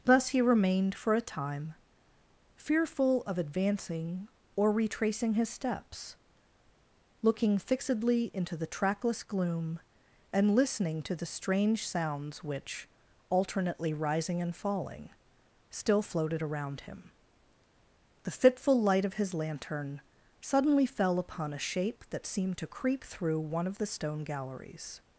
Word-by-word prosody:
Thus 255 +1 +7
he 260 -1 +3
remained 195 -5 +4
for 220 - +1
a 225 - +3
time, 145 -6 -6 0.8
fearful 300 -5 +2
of 195 -2 -3
advancing 180 +1 -2 0.3
or 210 +1 +5
retracing 220 +1 0
his 230 0 +2
steps, 245 +1 -6 1.1
looking 225 -2 +4
fixedly 240 0 +1
into 175 -3 -4
the 160 - -3
trackless 205 +7 -1
gloom 170 -4 -2 0.5
and 205 +2 +4
listening 200 - +2
to 185 - -4
the 170 0 -6
strange 200 +5 +1
sounds 150 -3 -4
which, 145 -4 -7 0.4
alternately 185 -3 0
rising 160 +3 -1
and 175 -1 -3
falling, 200 0 -5 0.6
still 210 -2 +2
floated 160 -4 -2
around 145 -3 -5
him. - - -15 1.1
The - - -5
fitful 255 0 +6
light 195 -2 +4
of 195 -1 -2
his 200 -2 -2
lantern 145 -2 -5 0.4
suddenly 275 0 +4
fell 195 -8 +1
upon 160 -4 -4
a 145 - -7
shape 185 +8 -2
that - - -7
seemed 190 -3 -2
to 160 - -6
creep 260 - -2
through 160 -3 -2
one 165 +3 -2
of 195 - -6
the 210 - -2
stone 150 -5 -4
galleries. 135 -4 -9
190 Hz, 130 wpm, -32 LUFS, 160-225 Hz, 1.1 s, Thus